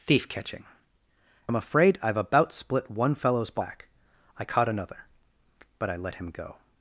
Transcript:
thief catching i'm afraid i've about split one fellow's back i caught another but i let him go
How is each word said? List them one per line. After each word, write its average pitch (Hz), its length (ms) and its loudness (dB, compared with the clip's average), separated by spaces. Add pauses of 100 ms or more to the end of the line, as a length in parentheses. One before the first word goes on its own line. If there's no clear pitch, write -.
thief 147 220 4
catching - 380 -10 (800)
i'm 117 100 -2
afraid 175 460 4
i've 110 160 0
about 135 340 2
split - 380 -4
one 120 260 0
fellow's 123 340 0
back - 380 -8 (500)
i 107 60 -8
caught 117 240 0
another 101 380 -6 (720)
but 101 120 -4
i 90 60 -4
let 87 200 -8
him 87 140 -10
go 80 280 -14 (220)